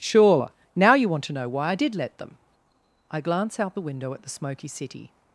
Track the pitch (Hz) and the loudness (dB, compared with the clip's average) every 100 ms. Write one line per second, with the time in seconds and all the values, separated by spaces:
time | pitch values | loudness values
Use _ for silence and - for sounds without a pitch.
0 | - 220 208 156 117 _ _ - 202 269 | 4 6 6 6 0 _ _ 4 6 6
1 | 220 156 - 143 123 135 151 185 294 202 | 4 -2 -6 -8 -6 -4 -2 -2 -2 -2
2 | 123 - - - _ _ _ _ _ _ | -8 -8 -18 -18 _ _ _ _ _ _
3 | _ 156 156 175 220 - 196 202 156 135 | _ -6 -2 -2 -4 -4 -6 -4 -8 -8
4 | 131 135 139 - 143 135 147 - 135 - | -8 -10 -14 -10 -8 -8 -12 -10 -12 -12
5 | 110 _ _ | -18 _ _